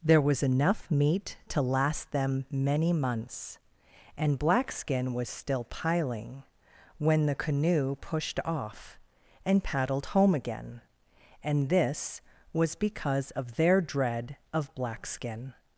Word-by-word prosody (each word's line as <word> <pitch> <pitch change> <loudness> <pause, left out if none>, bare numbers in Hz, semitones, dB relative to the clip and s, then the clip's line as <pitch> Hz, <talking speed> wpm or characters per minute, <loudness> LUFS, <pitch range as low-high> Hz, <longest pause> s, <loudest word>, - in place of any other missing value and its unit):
There 160 -1 +8
was 145 -2 +2
enough 140 +11 +2
meat 155 +5 +2
to 150 - +1
last 135 +3 0
them 135 -2 0
many 145 +4 +1
months, 125 -7 -3 0.6
and 145 -3 +1
Blackskin 145 - +1
was 120 0 -3
still 130 -4 -3
piling, 135 -6 -2 0.6
when 155 -1 +3
the 145 - +1
canoe 145 -1 +1
pushed 155 +2 -3
off, 130 -11 -6 0.5
and 195 +1 +5
paddled 135 -3 -1
home 195 -2 +5
again, - - -6 0.6
and 145 -2 +1
this 165 -3 +1 0.3
was 165 -1 +1
because 140 -10 -2
of 125 -3 -7
their 180 +4 +6
dread 135 -4 -2 0.2
of 160 -1 -2
Blackskin. 120 -1 -6
140 Hz, 120 wpm, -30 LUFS, 130-160 Hz, 0.6 s, There